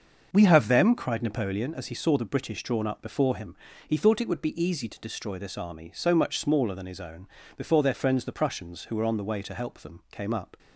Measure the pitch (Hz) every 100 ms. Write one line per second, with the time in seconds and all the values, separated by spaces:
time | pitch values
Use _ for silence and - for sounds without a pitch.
0 | _ _ _ 196 202 160 107 123 - -
1 | - 117 120 113 98 98 127 147 - 120
2 | - 143 110 131 - 104 - 117 107 -
3 | - - 131 110 110 - - - - 151
4 | 214 220 226 190 160 165 175 165 113 -
5 | 113 - 107 95 95 - 87 80 85 -
6 | 170 170 147 - - 151 113 92 92 90
7 | 85 82 92 - - - 123 160 139 120
8 | 135 131 120 - 147 - 85 87 - 110
9 | 113 110 98 104 98 - 120 - - 85
10 | _ - 101 107 87 - _